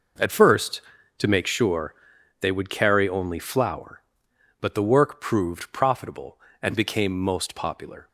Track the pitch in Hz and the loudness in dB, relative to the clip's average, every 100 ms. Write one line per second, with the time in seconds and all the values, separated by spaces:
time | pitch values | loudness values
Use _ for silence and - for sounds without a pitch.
0 | _ - 104 - 202 101 - - - _ | _ -4 -4 6 6 6 0 -10 -16 _
1 | _ _ 107 98 - - 113 82 76 _ | _ _ 2 2 0 0 2 0 -4 _
2 | _ _ _ _ 98 95 95 - 107 101 | _ _ _ _ -2 -2 -6 0 2 4
3 | 98 92 90 85 - 131 120 76 - - | 2 -2 -4 -6 -4 -2 -2 -4 -12 -20
4 | _ _ _ _ _ _ 101 - 104 135 | _ _ _ _ _ _ -4 -2 2 4
5 | 143 - - 110 85 87 - - 135 123 | 2 -2 -2 0 0 -6 -12 0 0 0
6 | - 73 67 _ - _ 101 104 104 110 | -6 -14 -16 _ -20 _ -4 -2 -2 0
7 | 101 92 95 90 - - 82 78 73 - | 0 0 -2 -2 -4 -6 -8 -8 -14 -16
8 | - | -20